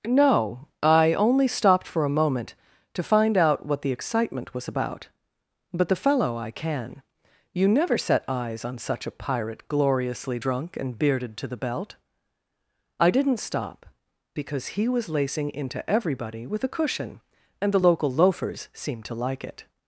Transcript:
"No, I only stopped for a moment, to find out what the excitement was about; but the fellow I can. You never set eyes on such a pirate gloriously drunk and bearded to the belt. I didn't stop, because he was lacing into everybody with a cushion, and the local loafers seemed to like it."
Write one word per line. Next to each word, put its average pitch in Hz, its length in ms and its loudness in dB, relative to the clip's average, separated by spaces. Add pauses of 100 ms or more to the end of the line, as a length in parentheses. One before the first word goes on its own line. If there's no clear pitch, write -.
"No, 180 640 2 (120)
I 160 320 6
only 254 340 4
stopped 185 380 4
for 156 200 -2
a 143 120 0
moment, 139 380 0 (400)
to 175 80 -2
find 214 340 4
out 156 300 2
what 143 160 -2
the 139 80 0
excitement 135 600 -4
was - 160 -8
about; 117 420 -6 (640)
but 170 180 0
the 220 120 0
fellow 220 340 2
I 113 140 -6
can. 139 540 -6 (500)
You 185 140 2
never 262 320 2
set - 280 0
eyes 120 380 -4
on 123 140 -6
such - 260 -6
a 117 80 -6
pirate 113 540 -6
gloriously 131 720 0
drunk 131 400 -4
and 127 200 -6
bearded 123 420 0
to 123 100 -8
the 117 80 -6
belt. 127 400 -6 (1040)
I 170 100 8
didn't 262 300 2
stop, - 460 -6 (480)
because 143 440 -6
he 220 80 0
was 240 220 -2
lacing 147 420 -2
into - 400 -8
everybody 123 560 -2
with 202 220 -4
a 262 80 -6
cushion, 139 480 -4 (400)
and 202 100 0
the 190 80 4
local 170 320 4
loafers 135 640 0
seemed 117 300 -8
to 123 100 -10
like 127 300 -4
it." - 200 -14 (240)